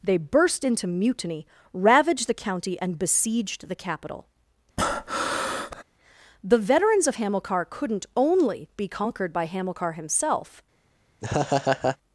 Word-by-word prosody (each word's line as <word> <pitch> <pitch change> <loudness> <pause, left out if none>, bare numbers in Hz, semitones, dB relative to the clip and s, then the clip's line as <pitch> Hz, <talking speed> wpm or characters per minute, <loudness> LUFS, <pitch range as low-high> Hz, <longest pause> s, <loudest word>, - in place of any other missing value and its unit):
They 190 -1 +3
burst 290 - +3
into 235 -7 0
mutiny, 175 -4 -2 0.3
ravaged 245 - +5
the 235 - +1
county, 185 -5 -5
and 180 -3 -5
besieged 225 +4 +1
the 185 - -7
capital. 170 -4 -9 2.1
The 240 +5 +5
veterans 345 - +4
of 270 - 0
Hamilcar 195 -5 -2
couldn't 215 - -5
only 275 - +2
be 205 -1 -5
conquered 195 -2 -4
by 170 0 -2
Hamilcar 180 -1 -5
himself. 165 - -1
195 Hz, 110 wpm, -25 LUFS, 180-245 Hz, 2.1 s, ravaged